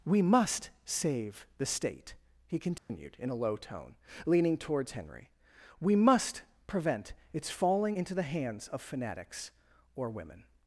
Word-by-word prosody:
"We 200 +4 +5
must 220 +4 +5
save 120 - -2
the - - 0
state," - - -3 0.3
he - - -2
continued 165 -8 -7
in 125 - -4
a 125 - -3
low 115 -3 0
tone, - - -13 0.3
leaning 165 0 +5
towards 145 -6 -2
Henry. 70 -4 -12 0.5
"We 200 +5 +5
must 230 +1 +6 0.2
prevent 160 - -2 0.2
its 155 0 -4
falling 200 +3 +2
into 185 -1 -3
the 190 - +1
hands 135 - -4
of 135 - -7
fanatics 110 - -7 0.5
or 125 -2 -3
women." 85 -9 -12
155 Hz, 145 wpm, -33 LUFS, 120-185 Hz, 0.5 s, must